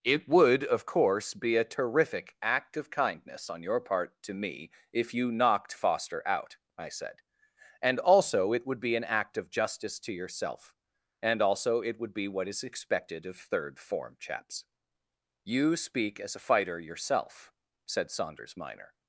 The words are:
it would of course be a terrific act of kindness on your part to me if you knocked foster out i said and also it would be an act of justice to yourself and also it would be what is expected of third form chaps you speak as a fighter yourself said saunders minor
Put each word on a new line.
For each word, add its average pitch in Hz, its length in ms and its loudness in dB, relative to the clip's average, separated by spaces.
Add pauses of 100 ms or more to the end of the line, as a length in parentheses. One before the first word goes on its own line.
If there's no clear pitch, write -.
it 139 240 2
would 135 360 8
of 110 220 0
course 104 500 2
be 113 200 0
a 113 80 4
terrific 123 800 -2
act 117 340 -2
of 151 140 -6
kindness 98 600 -4
on 85 120 -8
your 107 180 0
part 92 440 -2
to 101 100 -8
me 85 360 -8 (220)
if 117 200 0
you 120 180 0
knocked 113 440 2
foster - 520 -2
out - 300 -2 (220)
i 80 100 -10
said - 320 -10 (600)
and 127 160 0
also 120 560 4
it 120 120 -2
would 131 140 -4
be 117 160 0
an 117 80 -2
act 104 320 -2
of 98 140 -6
justice - 500 -4
to - 140 -8
yourself 87 600 -8 (480)
and 110 200 2
also 107 400 4
it 110 180 -4
would 110 140 -6
be 101 140 -2
what 95 200 -2
is 98 160 -8
expected - 600 -4
of 92 100 -10
third 73 420 -6
form 64 400 -8
chaps - 460 -12 (800)
you 139 320 2
speak 110 420 -4
as 101 160 -10
a 101 60 -12
fighter 92 400 2
yourself - 720 -6 (320)
said 87 260 -4
saunders 78 460 -8
minor 53 380 -12 (140)